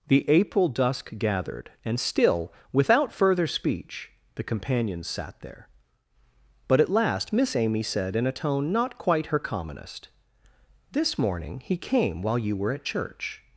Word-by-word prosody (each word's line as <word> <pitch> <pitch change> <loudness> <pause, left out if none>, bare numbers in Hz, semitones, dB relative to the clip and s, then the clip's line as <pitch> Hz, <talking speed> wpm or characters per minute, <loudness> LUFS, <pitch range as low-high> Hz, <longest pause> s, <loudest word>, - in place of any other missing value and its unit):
The 135 +1 +4
April 180 +4 +5
dusk 125 -2 -1
gathered, 95 - -3
and 115 +2 -1
still, 85 -7 +2 0.2
without 140 - +5
further 190 -4 +3
speech, - - -4 0.2
the - - -5
companions 110 -5 -2
sat - - -7
there. - - -16 1.0
But 130 - +5
at 155 - +5
last 220 +2 +1
Miss 255 - +2
Amy 110 -2 +1
said 95 -2 -2
in 115 +2 +1
a 130 - +1
tone 140 +3 -2
not 240 +3 0
quite 165 -5 +1
her 155 -2 +1
commonest: 85 - -8 0.8
This 310 +2 0
morning 85 - -2
he 185 +8 -2
came 170 - 0
while 110 +3 0
you 105 -3 -2
were 100 +4 -1
at 140 0 -8
church. - - -5
130 Hz, 155 wpm, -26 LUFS, 105-175 Hz, 1.0 s, April